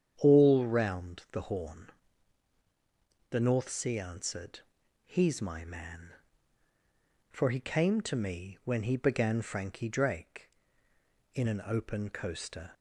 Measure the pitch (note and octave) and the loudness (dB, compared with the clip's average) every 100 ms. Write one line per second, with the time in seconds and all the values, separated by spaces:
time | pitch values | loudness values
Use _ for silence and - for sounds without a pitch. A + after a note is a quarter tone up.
0 | _ _ C#3+ C#3+ C#3+ C3+ B2 A#2 G#2+ F#2 | _ _ 8 10 10 6 4 2 0 -2
1 | F2+ F2 - - - G2 D#2+ F2 - _ | -8 -14 -10 -10 -6 -6 -6 -14 -20 _
2 | _ _ _ _ _ _ _ _ _ _ | _ _ _ _ _ _ _ _ _ _
3 | _ _ _ B2 A#2+ B2+ - - B2+ A2+ | _ _ _ 0 2 2 0 -6 -4 -6
4 | F2+ F2 - F2 F2 - _ _ _ _ | -8 -10 -10 -10 -12 -18 _ _ _ _
5 | _ - F3+ C3+ F#2 E2 E2 E2 E2 E2+ | _ 2 2 0 -6 -6 -10 -12 -12 -14
6 | E2+ - _ _ _ _ _ _ _ _ | -18 -20 _ _ _ _ _ _ _ _
7 | _ _ _ - C3+ B2+ - D#3+ F3 A3 | _ _ _ -2 0 0 -2 2 2 2
8 | - C3 G2+ F2 F#2+ F#2+ - A#2+ G#2+ C3 | -2 -2 -2 -6 -10 -10 -4 -2 -2 0
9 | C#3+ B2 A2 A2+ - G2+ G2 - A2+ B2+ | 2 2 2 0 -2 -6 -8 -6 -6 0
10 | C3+ E2 - - _ _ _ _ _ _ | -2 -2 -12 -20 _ _ _ _ _ _
11 | _ _ _ - A#2 G#2 F#2+ A2+ - G#2+ | _ _ _ -2 0 -2 -2 -4 -2 -6
12 | G#2 - F#2+ E2 - E2+ E2 - | -6 -6 -6 -6 -10 -12 -14 -16